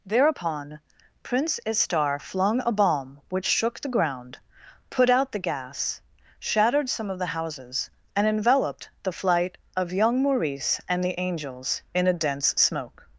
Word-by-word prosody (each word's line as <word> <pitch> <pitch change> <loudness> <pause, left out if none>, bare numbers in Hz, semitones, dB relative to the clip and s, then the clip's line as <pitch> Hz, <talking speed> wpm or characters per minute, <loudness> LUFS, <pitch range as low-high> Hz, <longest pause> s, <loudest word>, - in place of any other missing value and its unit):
Thereupon 170 - +1 0.4
Prince 270 +6 0
Istar 160 -10 +1
flung 190 - 0
a 235 - 0
bomb 145 - +1
which 185 0 -3
shook 235 +1 +1
the 275 -3 -5
ground, 130 - -1 0.5
put 250 -1 +4
out 265 +2 +3
the 200 -4 -4
gas, 130 -4 -3 0.4
shattered 240 +6 +2
some 220 -5 -2
of 185 - -6
the 180 -2 -3
houses, 140 -6 -4 0.2
and 205 +1 +3
enveloped 215 +5 +2
the 190 -2 -2
flight 180 0 0 0.2
of 180 -1 -1
young 225 +6 +3
Maurice 245 - +1
and 180 0 +1
the 180 0 0
angels 150 -8 -3
in 180 0 +2
a 180 - +5
dense 145 -4 +1
smoke. - - +1
185 Hz, 150 wpm, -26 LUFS, 150-230 Hz, 0.5 s, a